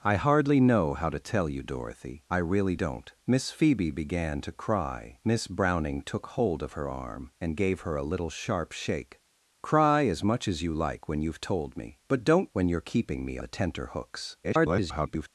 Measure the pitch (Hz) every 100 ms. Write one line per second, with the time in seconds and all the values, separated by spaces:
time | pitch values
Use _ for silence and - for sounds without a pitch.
0 | 104 101 147 147 143 143 127 113 78 69
1 | 82 73 - 110 80 67 60 65 58 60
2 | 67 69 _ 90 82 98 98 82 87 60
3 | - _ - 127 - - 156 113 82 71
4 | 73 87 80 73 - - - 104 71 62
5 | 57 - 113 113 - 92 92 87 76 71
6 | - 110 - - 113 76 76 - 69 67
7 | 64 55 69 _ 82 80 95 90 - 73
8 | 71 87 82 - - 95 78 - - 82
9 | - - _ _ _ _ - 156 151 147
10 | 131 80 101 123 - 80 85 78 76 58
11 | - 76 78 - - 95 71 - 57 -
12 | _ 135 113 170 190 101 90 85 - 117
13 | 110 69 65 64 62 - 87 - 62 -
14 | - - - - - 151 165 92 85 78
15 | 73 80 -